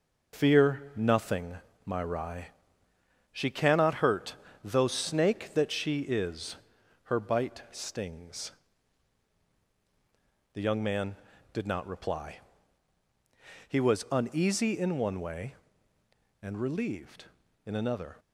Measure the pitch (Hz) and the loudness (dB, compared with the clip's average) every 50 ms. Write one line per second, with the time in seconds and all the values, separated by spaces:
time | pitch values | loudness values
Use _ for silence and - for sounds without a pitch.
0 | _ _ _ _ _ _ - - 147 143 147 143 139 143 135 139 - - - 107 | _ _ _ _ _ _ -2 2 6 8 10 10 8 8 4 -2 -10 -12 -4 0
1 | 110 117 113 110 - - 107 90 87 85 90 90 - _ _ _ _ 98 92 90 | 4 4 4 4 4 0 -4 -4 -2 -8 -10 -12 -16 _ _ _ _ -4 -4 -2
2 | 87 85 87 82 80 85 85 90 87 - _ _ _ _ _ _ _ _ _ _ | -2 -2 -4 -4 -4 -6 -8 -10 -10 -14 _ _ _ _ _ _ _ _ _ _
3 | _ _ _ _ _ _ _ - - 131 - - 151 147 151 156 160 160 156 - | _ _ _ _ _ _ _ -4 -4 -4 -2 2 4 4 6 6 4 2 2 2
4 | 160 131 104 92 - - - - - - - - - 104 101 131 131 123 - - | 2 2 2 2 -4 -12 -16 -16 -20 -20 -20 -14 -10 0 2 2 2 2 0 -4
5 | - - 156 156 160 190 220 - - - - 156 147 147 - - - 156 147 143 | -6 -2 0 2 2 2 2 0 -8 -2 0 0 0 0 -2 -4 -2 -2 -2 -2
6 | 139 139 127 110 92 87 82 80 - - - - - _ _ _ _ _ _ _ | -2 -2 0 0 0 -2 -4 -10 -12 -12 -14 -16 -18 _ _ _ _ _ _ _
7 | _ - 123 117 107 113 117 117 127 - - - - - - - - - - 120 | _ -2 -2 -2 0 0 0 0 0 -2 -6 -14 -20 -16 -14 -12 -12 -8 -6 -6
8 | 101 87 82 80 87 85 85 - - - - _ _ _ _ _ _ _ _ _ | -6 -6 -8 -12 -16 -14 -12 -12 -12 -12 -14 _ _ _ _ _ _ _ _ _
9 | _ _ _ _ _ _ _ _ _ _ _ _ _ _ _ _ _ _ _ _ | _ _ _ _ _ _ _ _ _ _ _ _ _ _ _ _ _ _ _ _
10 | _ _ _ _ _ _ _ _ _ _ _ 104 101 107 110 110 107 104 101 101 | _ _ _ _ _ _ _ _ _ _ _ -2 0 0 0 0 0 0 0 0
11 | 98 98 98 - - - - - _ _ _ 113 101 104 95 90 - 95 92 - | -2 -4 -6 -12 -20 -20 -20 -20 _ _ _ -6 -2 -2 -4 -4 -4 -8 -12 -6
12 | - 95 87 78 73 73 73 - - _ _ _ _ _ _ _ _ _ _ _ | -4 -4 -4 -4 -6 -12 -14 -16 -20 _ _ _ _ _ _ _ _ _ _ _
13 | _ _ _ _ _ _ _ _ - - - - - _ - 135 127 123 110 98 | _ _ _ _ _ _ _ _ -20 -20 -20 -20 -10 _ 0 4 4 4 4 4
14 | - - 139 131 120 117 - 156 175 196 196 - 233 226 202 - 180 185 175 139 | 0 0 0 0 0 0 0 0 2 2 2 2 0 0 0 0 -2 -2 0 0
15 | 117 101 95 92 85 85 80 85 98 131 - - _ _ _ _ _ _ _ _ | -2 -2 -2 -4 -6 -6 -6 -6 -8 -10 -12 -16 _ _ _ _ _ _ _ _
16 | _ _ _ _ _ _ _ _ - 98 101 101 120 135 151 190 240 208 113 82 | _ _ _ _ _ _ _ _ -10 -8 -6 -4 -4 -4 -2 -4 -4 -4 -6 -8
17 | 71 - - - - - _ _ _ _ _ _ _ 107 104 107 110 120 120 101 | -10 -16 -20 -20 -20 -20 _ _ _ _ _ _ _ -6 -4 -2 -2 -2 -2 -4
18 | 85 71 71 - _ _ | -6 -12 -12 -20 _ _